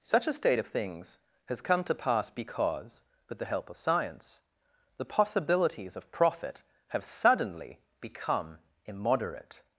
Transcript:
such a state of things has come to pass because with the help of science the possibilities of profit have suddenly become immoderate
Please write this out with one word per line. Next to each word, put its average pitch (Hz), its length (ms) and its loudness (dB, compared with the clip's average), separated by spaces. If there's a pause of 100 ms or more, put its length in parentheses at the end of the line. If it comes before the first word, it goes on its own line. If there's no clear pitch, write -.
such 247 240 4
a 302 60 0
state 139 260 4
of 107 80 -2
things 92 560 -6 (260)
has 123 160 -4
come 180 220 2
to - 100 -2
pass 117 360 0
because 101 720 -4 (240)
with 110 100 -10
the 107 80 -4
help 98 240 -4
of - 80 -14
science 156 640 -2 (560)
the 131 80 -4
possibilities 170 920 2
of - 160 -12
profit - 500 2 (280)
have 107 140 -2
suddenly 95 760 2 (200)
become 87 580 -4 (280)
immoderate 104 760 -2 (180)